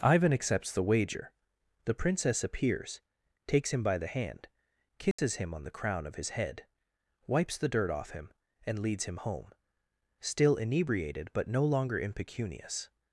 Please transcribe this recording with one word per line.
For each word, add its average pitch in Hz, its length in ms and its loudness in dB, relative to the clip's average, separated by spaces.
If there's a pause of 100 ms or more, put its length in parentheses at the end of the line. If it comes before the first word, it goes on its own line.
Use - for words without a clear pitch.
Ivan 165 300 8
accepts - 380 0
the 98 100 0
wager. 107 500 2 (540)
The 117 80 2
Princess 170 500 2
appears, - 580 -2 (440)
takes - 260 2
him 123 120 0
by 98 160 2
the 82 80 -4
hand, 95 400 -6 (500)
kisses - 380 0
him 85 180 -6
on 76 100 -8
the 73 140 -12
crown 90 300 -4
of 73 80 -10
his 73 140 -6
head, - 340 -6 (640)
wipes 156 280 0
the 147 140 -2
dirt 101 220 2
off 76 180 -4
him, - 220 -10 (340)
and 107 140 -2
leads 107 260 0
him - 120 -6
home, 85 360 -6 (720)
still 147 340 4
inebriated 110 760 0
but - 160 -2
no 131 160 2
longer 131 340 2
impecunious. - 920 -6 (240)